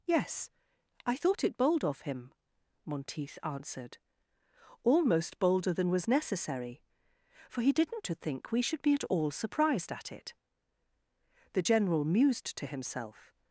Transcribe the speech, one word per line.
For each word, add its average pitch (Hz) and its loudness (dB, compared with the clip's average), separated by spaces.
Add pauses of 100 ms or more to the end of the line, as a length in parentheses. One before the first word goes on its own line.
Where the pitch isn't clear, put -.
"Yes, - 0 (560)
I 240 2
thought 370 2
it - -2
bold 294 2
of 147 -2
him," 131 -6 (520)
Monteith 143 -6
answered, 135 -8 (840)
"almost 240 4
bolder 185 2
than 180 0
was 180 0
necessary; 147 -2 (680)
for - -6
he 247 4
didn't 330 0
to 170 -4
think - -6
we 233 2
should - -4
be 294 4
at 285 0
all 156 0
surprised 277 0
at - -10
it." - -14 (1200)
The 185 0
General 185 2
mused 226 2
to 151 -6
himself. 127 -10 (180)